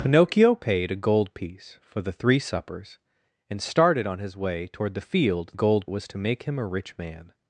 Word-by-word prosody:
Pinocchio 175 Hz, -, +6 dB
paid 95 Hz, -, -1 dB
a 95 Hz, -, -3 dB
gold 105 Hz, 0 st, +1 dB
piece 90 Hz, 0 st, -13 dB
for -, -, -7 dB
the 95 Hz, -, -6 dB
three 125 Hz, +8 st, +3 dB
suppers -, -, -8 dB, 0.5 s
and 100 Hz, -1 st, -7 dB
started 160 Hz, -, +3 dB
on 95 Hz, -1 st, -5 dB
his 100 Hz, -1 st, -10 dB
way 90 Hz, -3 st, -5 dB
toward 100 Hz, +2 st, -6 dB
the 100 Hz, -, -8 dB
field 95 Hz, -, 0 dB
gold 105 Hz, -3 st, +1 dB
was 100 Hz, +1 st, -7 dB
to 100 Hz, -, -11 dB
make 115 Hz, +5 st, -3 dB
him 145 Hz, -2 st, -5 dB
a 115 Hz, -, -4 dB
rich 95 Hz, 0 st, -7 dB
man. 85 Hz, 0 st, -13 dB
100 Hz, 200 wpm, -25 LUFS, 95-125 Hz, 0.5 s, Pinocchio